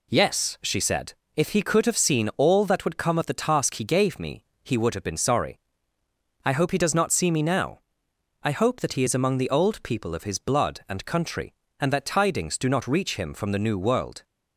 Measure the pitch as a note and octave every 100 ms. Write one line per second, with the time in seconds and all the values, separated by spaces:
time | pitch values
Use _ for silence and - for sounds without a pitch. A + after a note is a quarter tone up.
0 | _ B2 G3 - - - - G2+ - D#2+
1 | C2 - _ - D3+ G#3 - G#3+ A#3 -
2 | - B2+ G#2+ - D3 F#3+ G3 F#3 F3+ -
3 | E3 E3 - C3+ - D#3 - - G#2+ E3+
4 | G#3 - D#2+ C2 _ _ - A#2+ A2+ G2
5 | E2+ D#2+ - A#2+ C#2+ - _ _ _ _
6 | _ _ _ _ C3+ C3+ F3 F#3 E3+ D#3+
7 | E3 - F3+ D#3+ D3+ F3+ D2 - _ _
8 | _ _ _ _ D3 C#3 A#3 B3 D#3 -
9 | B2+ B2+ C3 C3 C3 C#3+ G3 - - A2
10 | F2 E2 G#2 F#2+ - C#3+ F#2 C#2+ - G2
11 | - E3+ E3 - B1 _ _ _ C#3 C#3
12 | - G3 G3+ B2+ D#2+ - C3 C3+ A#2 D#3+
13 | F#3 - E2 C#2 G#2 G2+ A2 G2+ G2 B2
14 | B1 - _ _ _